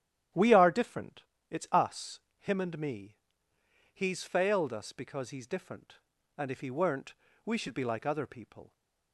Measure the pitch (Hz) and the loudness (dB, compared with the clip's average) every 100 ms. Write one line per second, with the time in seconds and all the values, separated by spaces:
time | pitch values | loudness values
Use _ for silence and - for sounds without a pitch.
0 | _ _ _ 165 226 208 180 196 - - | _ _ _ 2 8 10 10 6 -2 -6
1 | - - _ _ _ 160 - 180 120 - | -12 -18 _ _ _ -10 2 2 2 -4
2 | - - _ _ - 196 185 160 151 107 | -14 -16 _ _ -4 -2 -2 -4 -6 -6
3 | 98 _ _ _ _ _ _ _ _ - | -12 _ _ _ _ _ _ _ _ -6
4 | 190 175 - 180 190 208 143 110 - - | -6 -6 -4 0 2 2 -2 -6 -12 -14
5 | 127 143 120 139 113 185 - 107 - - | -10 -10 -10 -12 -10 -10 -10 -16 -16 -20
6 | _ _ _ - 139 127 135 131 185 139 | _ _ _ -10 -8 -8 -8 -2 0 -2
7 | - - _ _ - 233 - 131 123 113 | -8 -20 _ _ -6 -6 -4 -4 -4 -2
8 | 143 151 127 123 98 - - _ _ _ | -4 -4 -6 -12 -18 -20 -20 _ _ _
9 | _ | _